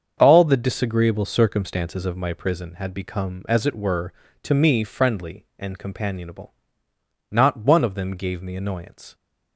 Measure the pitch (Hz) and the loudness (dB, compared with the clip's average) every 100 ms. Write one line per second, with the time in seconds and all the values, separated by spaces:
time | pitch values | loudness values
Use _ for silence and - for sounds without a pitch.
0 | _ _ 131 165 160 135 120 - 120 113 | _ _ 8 8 8 2 0 -2 -2 2
1 | 113 104 101 - 113 104 98 95 87 95 | 2 2 -2 2 2 2 -2 -4 -4 -4
2 | 92 90 87 85 95 87 87 87 98 95 | -4 -4 -6 -4 -4 -4 -8 -8 -8 -8
3 | - 104 92 90 - 113 131 107 101 87 | -6 -4 -4 -6 0 0 0 -2 -2 -2
4 | 87 _ _ _ - 139 156 120 107 - | -4 _ _ _ -2 2 4 2 -2 -2
5 | 131 104 85 - _ _ 98 95 101 - | -2 0 -8 -12 _ _ -10 -8 -10 -6
6 | 104 92 85 85 - _ _ _ _ _ | -6 -6 -10 -14 -18 _ _ _ _ _
7 | _ _ _ 110 135 - 110 165 117 98 | _ _ _ 2 2 2 2 2 2 -2
8 | 95 92 95 90 92 92 101 92 - - | -6 -4 -6 -6 -8 -6 -6 -6 -10 -20
9 | - _ _ _ _ | -20 _ _ _ _